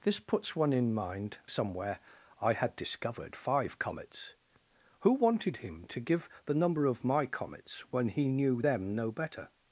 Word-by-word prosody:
This 205 0 +3
puts 215 - -1
one 155 -3 +4
in 120 -3 +3
mind 100 0 -4
somewhere, 100 0 -2 0.4
I - - +4
had - - -1
discovered - - -5
five - - 0
comets. - - -6 0.6
Who 200 +5 +6
wanted 230 -7 +3
him 80 +2 -11
to 125 - -6
give 165 +8 0 0.2
the 145 - +1
number 160 -2 +3
of 120 -3 +1
my 135 +3 +3
comets - - -7
when 125 -3 +2
he 135 +8 +1
knew 130 -2 +2
them 120 -8 +1
no 110 0 -1
better? 160 +6 -6
130 Hz, 165 wpm, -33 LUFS, 110-160 Hz, 0.6 s, Who